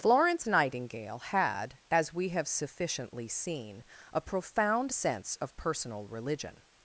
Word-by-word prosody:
Florence 330 +4 +6
Nightingale 125 - +1
had, 125 - +1
as 165 -1 +5
we 180 +2 -1
have 165 -4 -1
sufficiently 135 -7 -2
seen, 115 - -4 0.3
a 160 - +1
profound 215 +9 +1
sense - - 0
of - - -7
personal 115 -11 -3
religion. 130 +6 -5
155 Hz, 125 wpm, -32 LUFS, 120-185 Hz, 0.3 s, Florence